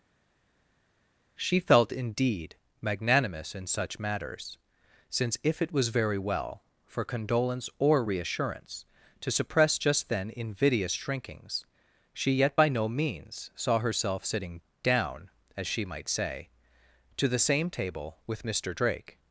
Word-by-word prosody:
She 185 0 +3
felt 120 - +7
indeed 115 -7 -2 0.3
magnanimous 110 - +2
in 95 -2 -10
such - - -2
matters; 105 -1 -5 0.5
since 120 -3 0
if 155 +3 0
it 165 +1 0
was 130 -6 +2
very 110 -3 +1
well, 100 +1 -4 0.2
for - - -4
condolence 120 +2 -1
or 140 -2 +5
reassurance, 95 -6 -4 0.3
to - - -2
suppress 155 -1 +4
just 145 -1 +2
then 100 +2 -2
invidious 115 -3 +1
shrinkings, 135 -2 -5 0.5
she 135 - +1
yet 140 +1 +3
by 155 +1 +7
no 110 -6 0
means 145 +2 -4
saw 115 -2 +2
herself 110 -4 -1
sitting 90 -6 -3 0.2
down, 125 -1 +1 0.3
as - - -5
she 110 - -1
might 80 -5 -8
say, - - -2 0.7
to 140 - +2
the 125 0 +1
same 150 +7 +4
table 80 - -6
with 110 -1 -6
Mister 110 -2 -1
Drake. - - -2
115 Hz, 135 wpm, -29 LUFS, 105-135 Hz, 0.7 s, felt